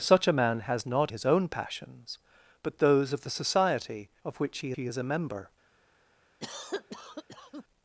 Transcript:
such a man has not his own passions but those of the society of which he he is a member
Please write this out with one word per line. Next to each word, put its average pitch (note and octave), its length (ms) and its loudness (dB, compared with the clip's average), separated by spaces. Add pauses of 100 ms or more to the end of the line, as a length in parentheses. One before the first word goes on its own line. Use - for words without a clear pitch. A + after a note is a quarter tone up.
such - 260 6
a F3 60 4
man A#2 280 2
has B2 260 -4
not C3 260 0
his A2 160 -10
own E3+ 240 4
passions - 720 -12 (440)
but - 160 -6
those C#3 340 6
of C#3+ 100 -6
the - 140 -8
society A#2+ 760 0 (100)
of - 140 -10
which C#3+ 220 -2
he C3 160 -6
he B2 160 -6
is A#2+ 100 -6
a B2+ 80 -4
member C3 460 -4 (2250)